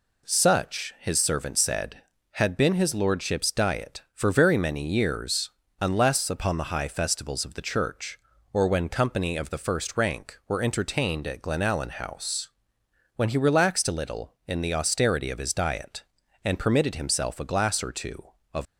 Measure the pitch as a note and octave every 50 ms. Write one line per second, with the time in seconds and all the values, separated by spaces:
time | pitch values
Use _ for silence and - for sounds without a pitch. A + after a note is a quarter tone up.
0 | _ _ _ _ _ - - - - F3 F#3+ E2 - - - - - - - -
1 | - F#2 E2 D#2+ - - D#2+ C#2 - D2 - - - - B1 G#1 G1+ - - -
2 | _ _ _ _ _ _ _ - A2+ G2+ F2 - C3+ E3 F#3+ F3+ F#3+ D#3+ - G#2+
3 | G2 F#2+ G2 F2 - - F2+ D#2+ - - - - G#2+ G2 D2 A#1 - - _ -
4 | _ _ _ - - G#2 F#2+ - D#3+ F#3 E3+ A2 F2 D#2 D2 C#2+ C#2+ D#2 F#2+ A#2+
5 | A2+ E2 C2 A1+ A#1 B1+ - - - - _ _ _ _ _ _ G2 F#2+ F#2 G#2
6 | A#2+ C3 C3+ - - - F#2 - - G2 E2+ D#2+ D#2 - F2+ D#2 C#2+ C#2+ - -
7 | E2 D#2 - - C#2 C#2+ C#2 - - - - - - - - A2 F#2+ - - _
8 | - - - _ _ _ _ _ _ _ - G2+ G2 F#2 F#2+ F2+ E2+ D#2+ - -
9 | B2 B2 - G#2 F2+ E2+ E2+ D#2+ D2+ - - - - - F#2 D#2+ - - - A#2
10 | A2+ G2 C#2+ A1+ - - - - _ _ G2+ F#2 A#2 A#2 - - F#2 - - D3+
11 | C3+ G2 D#2+ D2+ C#2+ D2 C2 B1+ - E2 D#2 E2 G2 A2 G#2+ D#2+ C2 A#1 - -
12 | B1 - - - - - - - - - _ _ _ _ _ _ _ _ _ _
13 | _ _ _ - A#2 A2 A#2+ C#3 C3 C#3+ C#3+ D#3+ E3+ F#3+ F3+ - - - F2 D#2
14 | D2+ - A#1 A1+ A1+ - _ _ _ - F2+ E2+ E2+ E2+ E2+ D#2+ D#2 - - -
15 | B2+ A#2 F2+ D2 C2 C2 B1+ C2 C#2 - - - F2+ D#2+ B1+ G#1 - - - -
16 | _ _ _ _ _ _ _ _ _ G#2 F2+ - - A#2 A#2 C#3+ D3+ C3+ E2 D#2
17 | C#2+ C#2 - - C2 A#1+ - - D2 C#2 F2 G2 G#2 A2 - - - B1+ A#1+ -
18 | - A#1 - - - - _ _ _ _ - D#2+ D#2+ _ _